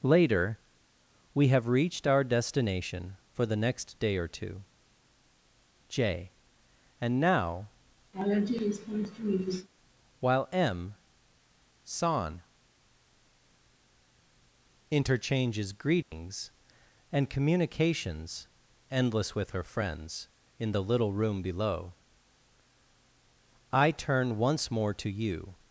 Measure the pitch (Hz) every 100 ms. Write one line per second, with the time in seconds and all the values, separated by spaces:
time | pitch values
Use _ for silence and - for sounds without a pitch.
0 | 131 170 156 98 87 - _ _ _ _
1 | _ _ _ 143 143 131 117 127 175 -
2 | 147 139 131 120 117 143 113 92 - 90
3 | 92 95 _ - 117 107 117 - - -
4 | 110 95 85 - 92 95 101 _ _ _
5 | _ _ _ _ _ _ _ _ _ -
6 | 110 87 90 _ _ _ _ _ _ _
7 | 120 123 165 170 87 87 104 _ _ _
8 | _ 190 202 208 220 226 208 - 220 214
9 | 196 - 214 190 185 185 - _ _ _
10 | _ _ 127 131 - 185 156 90 92 104
11 | _ _ _ _ _ _ _ _ - -
12 | 170 147 80 82 - _ _ _ _ _
13 | _ _ _ _ _ _ _ _ _ _
14 | _ _ _ _ _ _ _ _ _ 151
15 | 135 127 - 135 123 104 98 101 143 175
16 | - 80 85 - - _ _ _ _ _
17 | _ 143 139 139 143 180 160 - 165 160
18 | 95 78 82 - - _ _ _ _ 131
19 | 127 110 98 107 95 92 85 - 101 76
20 | 80 - - _ _ _ 110 101 95 120
21 | 107 98 110 98 92 90 107 82 90 -
22 | _ _ _ _ _ _ _ _ _ _
23 | _ _ _ _ _ _ _ 131 147 156
24 | - 131 127 107 123 151 - 113 104 101
25 | 110 98 110 82 98 92 _